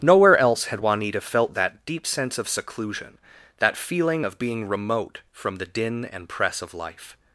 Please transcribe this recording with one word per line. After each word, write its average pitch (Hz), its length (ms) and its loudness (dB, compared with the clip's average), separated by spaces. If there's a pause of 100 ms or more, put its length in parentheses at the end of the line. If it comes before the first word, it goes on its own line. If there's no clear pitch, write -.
Nowhere 185 360 8
else 120 280 2
had 104 160 -8
Juanita 104 400 0
felt 117 340 -2
that - 300 -2
deep 160 220 -10
sense 131 320 -4
of 110 100 -6
seclusion, - 720 -8 (400)
that - 180 2
feeling 165 500 -2
of 98 140 -6
being 113 300 -4
remote 101 520 -4 (120)
from 98 240 -8
the 92 100 -8
din 113 400 -6
and 92 240 -14
press - 340 -4
of 87 120 -14
life. 82 420 -14 (180)